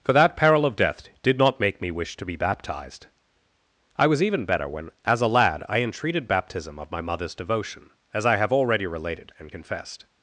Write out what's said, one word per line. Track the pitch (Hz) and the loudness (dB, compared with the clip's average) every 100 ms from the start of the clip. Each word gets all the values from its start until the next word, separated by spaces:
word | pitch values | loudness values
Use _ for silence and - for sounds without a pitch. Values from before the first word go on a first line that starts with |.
For | - | 4
that | 131 170 - | 4 4 4
peril | 156 156 | 4 6
of | 147 | 2
death | 110 87 - - _ | 2 0 0 -18 _
did | 127 131 | 0 4
not | 135 131 | 4 4
make | 101 - | -2 -2
me | 90 | -6
wish | 82 85 - | -4 -6 -8
to | |
be | 90 | -10
baptized. | 85 90 101 - 71 67 - - _ _ _ _ _ _ _ _ - | -2 -2 -2 -6 -10 -10 -18 -20 _ _ _ _ _ _ _ _ 0
I | 147 | 2
was | 147 | 4
even | 208 196 95 | 0 -2 0
better | 87 71 | -2 -2
when, | 78 80 _ | -8 -10 _
as | - 117 | 0 2
a | 117 | 4
lad, | 120 107 78 - | 4 4 2 -4
I | 110 | -2
entreated | 123 - 156 170 117 | -2 -4 -4 -4 0
baptism | 95 - 90 78 73 | -2 -2 -10 -10 -12
of | 76 | -8
my | 85 | -8
mother's | 82 87 85 | -4 -4 -6
devotion, | - 87 110 101 - 90 _ _ | -8 -4 -4 -4 -12 -20 _ _
as | 107 | -2
I | 117 104 | 0 2
have | 104 | 2
already | 135 127 110 95 | 2 2 0 -2
related | 82 82 76 - _ | -4 -6 -8 -10 _
and | 78 | -16
confessed. | 85 - 87 - - - _ | -16 -10 -10 -10 -18 -20 _